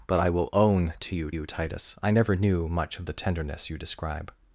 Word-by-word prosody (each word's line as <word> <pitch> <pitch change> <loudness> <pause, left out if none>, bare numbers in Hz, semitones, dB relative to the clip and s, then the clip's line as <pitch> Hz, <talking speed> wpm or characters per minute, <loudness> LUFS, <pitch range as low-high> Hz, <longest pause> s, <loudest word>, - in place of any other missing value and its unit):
But 90 -2 +3
I 90 +1 +4
will 85 0 +1
own 95 -5 +4
to 95 - -4
you 80 -3 -4
you, 80 -2 -6
Titus, 80 0 -2
I 105 - +2
never 110 -3 +5
knew 90 -4 +2
much 85 +2 -3
of 90 - -9
the 75 - -6
tenderness 80 -7 -3
you 80 - -7
describe. - - -6
85 Hz, 225 wpm, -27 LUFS, 80-95 Hz, -, never